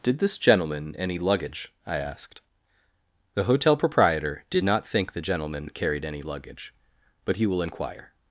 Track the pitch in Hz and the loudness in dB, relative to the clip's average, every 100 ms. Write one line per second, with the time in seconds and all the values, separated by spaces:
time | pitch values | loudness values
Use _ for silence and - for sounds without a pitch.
0 | - 139 196 - - 104 80 73 76 - | 2 2 0 4 6 6 4 -4 -6 -6
1 | 92 87 90 101 76 - - _ - 80 | -4 0 2 2 0 -10 -14 _ -6 -4
2 | 71 - - - _ _ _ _ _ _ | -4 -8 -14 -18 _ _ _ _ _ _
3 | _ _ _ - 95 135 156 151 165 - | _ _ _ -2 2 4 4 4 2 4
4 | 92 78 73 71 _ - 95 110 - 107 | 4 4 -2 -6 _ 0 2 0 0 -2
5 | 92 90 85 87 76 76 73 - 85 73 | -2 -6 -4 -2 -2 -6 -8 -4 -2 -2
6 | 76 73 73 73 71 - - _ _ _ | -6 -8 -8 -10 -12 -16 -18 _ _ _
7 | _ _ - 95 107 90 85 - 71 - | _ _ -4 0 2 0 -2 -4 -8 -8
8 | - _ _ | -20 _ _